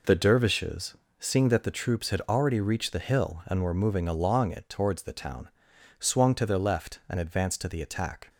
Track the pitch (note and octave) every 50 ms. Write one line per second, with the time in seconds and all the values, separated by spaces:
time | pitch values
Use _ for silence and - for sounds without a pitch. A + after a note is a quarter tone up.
0 | _ - G2 E2+ - G2+ A#2 B2+ A#2+ G2+ - - - D#2 - E2 - - - _
1 | _ _ _ _ - - - C3+ C3 B2 A#2 G#2+ - F#2+ - - - - A#2+ A2
2 | - - G#2 F#2+ - - G#2+ B2+ C#3+ C#3+ B2 G#2+ G2 G2+ A2+ A2+ - - - -
3 | - - B2+ C3+ G2 - D#2+ D#2+ - - F#2 F#2 F2+ F2 E2+ F#2 G2+ A2 G2+ F#2
4 | F2 E2+ E2 D#2+ E2+ F#2 A2+ C3 B2 F2+ - - - _ - - G2 G2+ F#2+ -
5 | - - - - - - - - - - _ _ _ _ _ - - - - _
6 | - - - B2+ B2+ C3 B2+ - A#2+ G2+ G2+ F#2 F#2+ G2+ F#2 D#2+ - - - -
7 | _ - - F2+ E2+ E2 - F#2+ F#2 F#2 - - - F2 - E2 D2+ - - -
8 | F2+ - - - - - _